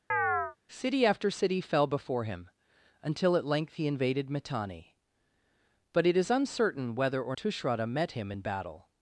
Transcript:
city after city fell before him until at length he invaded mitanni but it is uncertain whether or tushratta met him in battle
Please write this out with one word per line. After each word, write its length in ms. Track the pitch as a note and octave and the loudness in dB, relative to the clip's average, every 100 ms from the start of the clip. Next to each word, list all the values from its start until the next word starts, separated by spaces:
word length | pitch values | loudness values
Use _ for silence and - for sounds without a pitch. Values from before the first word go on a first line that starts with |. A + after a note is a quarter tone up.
| _ G4+ G4 F4+ E4+ - _ | _ 0 2 0 -2 -8 _
city 320 | - B3+ C4+ | -6 -2 4
after 260 | A3+ G3 G#3 | 4 4 -2
city 300 | - F#3+ F#3 | 0 0 0
fell 280 | - D3+ C#3+ | 2 2 2
before 360 | C#3 - B2 | 0 -2 -4
him 240 | A2 F2+ F2 _ _ _ _ _ | -2 -6 -12 _ _ _ _ _
until 340 | D3+ D3+ F#3 F3 | -6 2 4 2
at 80 | |
length 300 | C3 D3 D#3+ | 2 -2 -2
he 140 | - D3+ | -2 -2
invaded 420 | C#3 C3 C3 C3+ | 2 0 0 -2
mitanni 680 | C#3+ - B2+ G2+ E2+ - _ _ _ _ _ _ _ _ _ _ | -6 -4 -6 -4 -8 -16 _ _ _ _ _ _ _ _ _ _
but 140 | F3 F3 | 2 4
it 100 | F3 | 4
is 140 | F3+ | 2
uncertain 640 | B3+ C#4 - G#3 C#3 B2 | 2 0 0 0 0 -4
whether 280 | A2+ C3+ C3+ | 0 0 0
or 140 | A#2+ C3 | -4 -4
tushratta 500 | G#3+ - C#3+ A#2 A2+ | -4 -2 -2 -2 -2
met 260 | C3+ E3+ | -2 -4
him 200 | B2+ G2+ | -4 -6
in 100 | G2 | -6
battle 480 | G2+ G2 E2+ D#2 _ _ | -4 -4 -6 -14 _ _